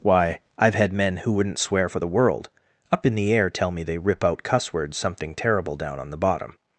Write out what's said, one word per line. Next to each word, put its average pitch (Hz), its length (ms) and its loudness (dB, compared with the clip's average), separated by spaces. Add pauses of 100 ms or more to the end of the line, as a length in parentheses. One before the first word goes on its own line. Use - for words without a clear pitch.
Why, 90 360 4 (180)
I've 110 160 4
had 101 180 2
men 98 260 0
who 113 160 -2
wouldn't 101 260 0
swear 95 280 0
for 90 120 -6
the 87 100 -2
world 95 420 0 (420)
up - 140 0
in 117 100 2
the 104 180 0
air 101 180 2
tell 92 180 -2
me 85 140 -6
they 82 160 -4
rip 95 240 0
out 85 180 2
cuss - 320 -2
words 76 240 -4
something 80 380 -6
terrible 92 400 -2
down 71 240 -8
on 69 100 -10
the 76 80 -10
bottom. 92 380 -2 (220)